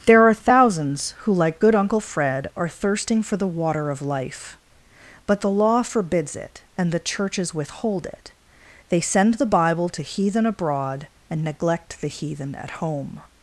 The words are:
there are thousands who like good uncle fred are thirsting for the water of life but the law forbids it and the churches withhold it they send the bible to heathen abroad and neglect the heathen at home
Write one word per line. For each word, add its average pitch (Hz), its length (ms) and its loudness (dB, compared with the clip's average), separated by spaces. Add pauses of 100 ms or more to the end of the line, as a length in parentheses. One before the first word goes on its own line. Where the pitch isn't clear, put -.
there 226 200 10
are 220 60 6
thousands 196 800 2 (100)
who 214 100 2
like 165 260 2
good 220 180 4
uncle 202 240 2
fred 139 560 -2
are 175 140 -4
thirsting 214 520 -2
for 208 140 -2
the 190 140 -2
water 160 420 -2
of 139 100 -6
life 139 560 -8 (680)
but 202 140 2
the 202 100 0
law 220 320 4
forbids 175 540 -2
it - 260 -16 (140)
and 175 160 0
the 170 80 -2
churches - 520 -4
withhold 165 540 -6
it - 240 -16 (600)
they 170 100 2
send 208 340 4
the 220 180 0
bible 170 360 2
to 160 140 -8
heathen 208 440 0
abroad 143 640 -4 (200)
and 156 140 -4
neglect 165 580 -4
the 151 60 -6
heathen 143 480 -8
at - 240 -12
home 151 440 -8 (200)